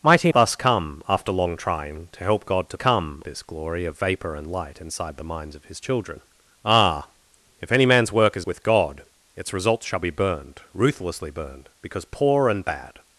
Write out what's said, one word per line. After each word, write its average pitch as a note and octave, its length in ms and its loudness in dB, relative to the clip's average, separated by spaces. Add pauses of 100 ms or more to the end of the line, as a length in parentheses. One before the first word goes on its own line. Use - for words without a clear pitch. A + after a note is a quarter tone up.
Might D#3 200 8
he F3 100 4
thus A#2 220 6
come, E2+ 540 0
after G2 220 0
long F2+ 260 0
trying, D#2 540 -6
to - 120 -14
help G2+ 220 0
God F#2 240 -2
to - 80 -10
come E2+ 480 0
this D2 180 -14
glory E2 420 -6
of D#2+ 140 -6
vapour F#2 380 -4
and D2+ 100 -10
light E2+ 340 -8
inside D#2+ 380 -10
the - 60 -14
minds D#2 320 -10
of D2+ 100 -20
His - 140 -16
children? A#2 420 -6 (420)
Ah! G2+ 460 4 (500)
if - 120 -6
any B2+ 160 4
man's A#2+ 240 4
work G#2+ 260 2
is E2+ 80 -8
WITH F2 160 -6
God, E2 420 2 (320)
its - 180 -10
results G#2 320 0
shall F#2 140 -4
be F2 100 -2
burned, D#2 500 -4 (140)
ruthlessly F2+ 560 -2
burned, C#2 400 -12 (100)
because F2+ 240 -10
poor C#3 460 0
and G2+ 120 -2
bad. C#2 380 -8 (180)